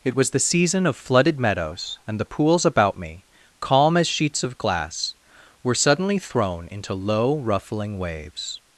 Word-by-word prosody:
It 130 -3 -2
was 135 -1 +2
the 135 - 0
season 175 +4 +3
of 140 - 0
flooded 130 +4 +3
meadows 95 -9 -3
and 110 -1 -6
the 105 - -3
pools 165 +3 +2
about 100 - +3
me, 85 +1 -14 0.3
calm 145 +5 +4
as 170 -2 +4
sheets 150 -2 0
of 125 0 -5
glass, 80 -1 -3 0.5
were 125 -1 0
suddenly 185 - +3
thrown 95 - -4
into 100 0 -8
low 110 +9 0
ruffling 105 -4 -4
waves. 80 -4 -8
125 Hz, 165 wpm, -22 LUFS, 95-150 Hz, 0.5 s, calm